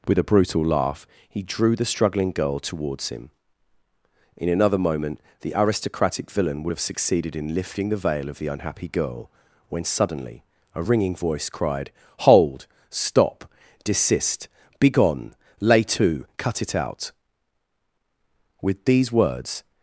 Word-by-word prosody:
With - - +3
a - - +4
brutal 90 -6 +3
laugh, 80 -2 0 0.2
he 100 - -7
drew 115 +5 +1
the 120 +1 -2
struggling 100 -5 +1
girl 70 -3 -2
towards 75 -5 -5
him. - - -12 1.1
In 85 - -4
another 100 +3 +3
moment 75 -4 -2 0.2
the - - -6
aristocratic 105 +1 0
villain 75 -6 -2
would 85 - -3
have 80 -5 -2
succeeded 85 -2 -1
in 80 +1 -5
lifting 100 +2 -4
the 105 -3 -3
veil 75 -5 -1
of 70 - -11
the 75 - -5
unhappy 70 -1 -8
girl, - - -5 0.4
when 85 - -5
suddenly 70 -7 -2 0.3
a 85 - -4
ringing 95 -1 +1
voice 80 -3 -3
cried, 70 -2 -4 0.3
"Hold! 65 -2 +7 0.2
stop! - - +1 0.4
desist! - - +2 0.3
begone! 130 - +3 0.2
lay 110 +1 +6
to! 80 -9 +1
cut - - -3
it - - -4
out!" - - -4 1.5
With 95 0 -3
these 130 -1 +4
words 65 - 0
85 Hz, 140 wpm, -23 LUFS, 75-105 Hz, 1.5 s, Hold